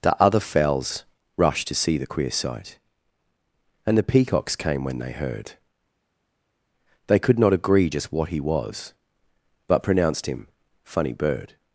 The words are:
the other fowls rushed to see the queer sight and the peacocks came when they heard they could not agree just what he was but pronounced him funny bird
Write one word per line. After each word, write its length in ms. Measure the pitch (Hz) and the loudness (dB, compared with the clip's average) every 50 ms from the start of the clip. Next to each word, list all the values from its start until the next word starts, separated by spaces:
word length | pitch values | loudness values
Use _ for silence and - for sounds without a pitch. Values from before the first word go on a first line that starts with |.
the 180 | - 90 - - | 2 2 4 6
other 180 | 92 101 - 107 | 4 4 4 2
fowls 640 | - - - 78 76 73 71 67 64 - - - - _ _ _ _ _ _ | -2 0 0 2 2 2 0 -2 -4 -6 -10 -10 -14 _ _ _ _ _ _
rushed 300 | - 85 76 71 - - | 2 2 2 2 -2 -8
to 80 | - 71 | -6 -4
see 220 | - - 82 80 | -2 -2 0 -2
the 100 | 69 65 | -2 -4
queer 260 | - - 80 69 64 | -6 -6 -4 -4 -4
sight 460 | - - - 69 60 53 50 - - _ _ _ _ _ _ _ _ _ _ _ _ _ _ _ _ _ _ _ _ _ _ | -4 -6 -6 -6 -8 -10 -14 -18 -20 _ _ _ _ _ _ _ _ _ _ _ _ _ _ _ _ _ _ _ _ _ _
and 120 | 110 113 | 2 2
the 60 | 110 101 | 2 2
peacocks 520 | - - 131 127 - 120 69 - - - | 4 2 2 4 4 0 -2 -2 -4 -10
came 280 | - - 80 73 69 67 | -4 -2 -2 -2 -2 -4
when 160 | 65 65 62 | -4 -6 -6
they 120 | 60 64 | -8 -8
heard 420 | 62 69 73 64 58 52 53 - - _ _ _ _ _ _ _ _ _ _ _ _ _ _ _ _ _ _ _ _ _ _ _ _ _ _ _ _ _ _ | -8 -6 -6 -6 -6 -8 -12 -16 -20 _ _ _ _ _ _ _ _ _ _ _ _ _ _ _ _ _ _ _ _ _ _ _ _ _ _ _ _ _ _
they 120 | - 104 98 | 2 2 4
could 200 | - - 123 113 | 4 2 4 4
not 140 | 113 101 95 | 4 4 4
agree 360 | 87 - - 98 98 92 80 | 2 2 4 4 4 4 2
just 220 | 73 71 - - | 0 -4 -6 -4
what 180 | - 80 80 80 | -4 -4 -4 -2
he 100 | 87 76 | -4 -4
was 540 | 69 76 80 73 57 52 52 - - - _ _ _ _ _ _ _ _ _ _ _ _ _ _ _ | -2 -2 -2 -2 -4 -6 -12 -14 -16 -18 _ _ _ _ _ _ _ _ _ _ _ _ _ _ _
but 160 | - 87 69 - | 0 0 2 2
pronounced 440 | 98 95 92 87 80 76 - - | 2 2 2 2 0 -2 -4 -6
him 200 | 76 65 57 53 _ _ _ _ _ _ _ _ | -8 -8 -8 -12 _ _ _ _ _ _ _ _
funny 280 | - - - 78 67 | -6 -4 -4 -2 -2
bird 440 | 58 - 78 76 69 57 - - - _ _ _ | -4 -2 -2 -2 -2 -4 -8 -16 -20 _ _ _